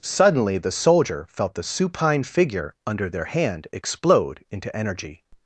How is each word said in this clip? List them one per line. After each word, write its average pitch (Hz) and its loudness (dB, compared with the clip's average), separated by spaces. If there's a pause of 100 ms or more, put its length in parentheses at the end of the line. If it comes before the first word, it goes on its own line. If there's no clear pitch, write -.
Suddenly 127 4
the 92 -2
soldier 127 2
felt 101 -4
the 85 -8
supine 160 -2
figure 110 -2 (140)
under 101 -2
their 85 -6
hand 110 -4
explode 104 0
into 101 -8
energy. 92 -6 (220)